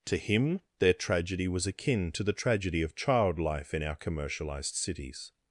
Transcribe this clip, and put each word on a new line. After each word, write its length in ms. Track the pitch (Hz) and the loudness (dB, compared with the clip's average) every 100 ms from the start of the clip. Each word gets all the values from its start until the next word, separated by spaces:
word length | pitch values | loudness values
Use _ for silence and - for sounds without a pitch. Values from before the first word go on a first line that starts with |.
To 120 | - 90 | -2 -4
him 440 | - 107 143 185 _ _ | 2 2 2 -2 _ _
their 140 | 92 | 4
tragedy 540 | - - 90 87 92 92 | 4 2 0 0 -2 0
was 200 | 90 98 | 0 -2
akin 440 | - - 113 85 | -2 0 2 0
to 100 | - | 0
the 100 | 101 | -2
tragedy 480 | 98 127 107 98 82 | 0 0 0 0 0
of 140 | 78 | -2
child 440 | - - 127 98 82 | -2 2 4 4 2
life 340 | 78 76 71 | 0 -2 -2
in 100 | 80 | -4
our 120 | 76 | -2
commercialized 800 | 76 - 78 71 - 76 71 69 | -4 -4 -4 -4 -4 -6 -6 -6
cities. 560 | - - 82 67 - - _ _ | -4 -4 -6 -10 -12 -16 _ _